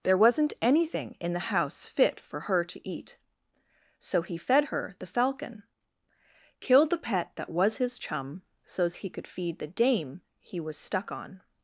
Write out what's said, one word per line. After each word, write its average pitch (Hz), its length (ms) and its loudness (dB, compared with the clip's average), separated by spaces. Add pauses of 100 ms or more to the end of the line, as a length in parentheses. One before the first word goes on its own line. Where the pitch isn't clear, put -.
There 185 140 4
wasn't 240 440 6
anything 262 580 2
in 175 140 -2
the 175 180 -4
house 165 340 0
fit - 340 2
for - 220 -10
her 175 220 2
to - 240 -10
eat. - 300 -8 (840)
So - 220 0
he 170 160 -6
fed 269 300 2
her 175 360 -6
the 180 80 -8
falcon. 262 560 -4 (960)
Killed 285 300 6
the 339 80 0
pet 202 380 -2
that - 120 -8
was 180 300 2
his 247 200 -2
chum, 143 460 -8 (220)
so's 175 300 0
he - 140 -8
could - 180 -10
feed 175 320 -6
the 151 80 -6
dame 175 540 0 (180)
he - 200 -8
was 156 180 -6
stuck - 340 -2
on. 139 300 -10 (220)